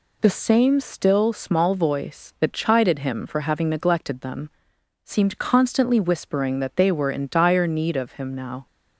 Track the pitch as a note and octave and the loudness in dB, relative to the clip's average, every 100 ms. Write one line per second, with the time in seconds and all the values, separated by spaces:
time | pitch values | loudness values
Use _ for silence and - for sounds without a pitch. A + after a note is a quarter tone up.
0 | _ _ G#3 - - A3 C4 C#4 - - | _ _ 0 0 2 4 4 2 -2 -2
1 | F#3+ G3+ G#3+ A3 - E3 F3 F#3+ D#3+ C#3+ | 2 2 0 -4 -2 0 0 0 0 -2
2 | D3 - - _ D#3 - - A3+ G#3 C#3+ | -6 -14 -20 _ -4 -2 2 4 4 0
3 | C#3 A2+ - D3+ D3 D#3 D#3+ D#3+ F3 E3+ | -2 -4 -4 -4 -2 -2 -2 0 0 0
4 | - C3 C3 C#3 D3+ _ _ _ _ _ | -2 -8 -8 -8 -12 _ _ _ _ _
5 | - - G3 - - B3 B3+ - B3 A#3+ | -6 0 0 -2 0 2 2 2 2 2
6 | F3 F3 - C#3+ C3+ C3+ C3+ - F#3+ D#3 | 2 -2 -2 -4 -2 -2 -2 2 2 2
7 | C#3 C3+ C#3 E3 F3 F#3 E3+ D#3 D#3+ C#3 | -2 -2 -2 2 2 2 0 0 -2 -4
8 | B2 - C3 C3 B2+ B2+ - _ _ | -6 -8 -8 -8 -8 -10 -12 _ _